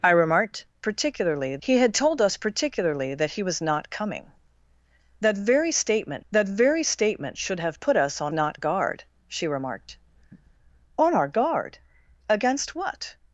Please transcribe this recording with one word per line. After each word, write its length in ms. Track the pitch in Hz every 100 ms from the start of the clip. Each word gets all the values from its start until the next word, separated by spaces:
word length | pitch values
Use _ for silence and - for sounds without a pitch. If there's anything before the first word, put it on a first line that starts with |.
I 60 | 180
remarked, 560 | 175 160 165 214 - - _
particularly. 760 | 214 208 302 - 180 147 131 135
"He 160 | - 254
had 160 | 247
told 300 | 202 302 311
us 160 | 202 -
particularly 760 | 214 208 302 - 175 143 131 139
that 160 | 151
he 100 | -
was 180 | 185 160
not 300 | 160 151 -
coming." 420 | - 214 85 - _ _ _ _ _ _ _ _ _
"That 160 | 214 202
very 340 | 202 269 330
statement 540 | - - 220 - 139 -
that 160 | 214 196
very 340 | 196 254 320
statement 540 | 302 - 214 - 139 -
should 240 | - 180
have 220 | 165 151
put 160 | - 226
us 240 | 143 -
on 100 | 147
not 300 | 156 151
guard," 480 | - 151 185 143 - - _ _
she 200 | - 165
remarked. 520 | 139 131 101 - - _ _ _ - _ _ _ _ _ -
"On 160 | 320
our 140 | 262 143
guard? 500 | 214 294 214 - - _ _ _ _ -
Against 440 | 214 254 277 -
what?" 400 | 320 381 - - - _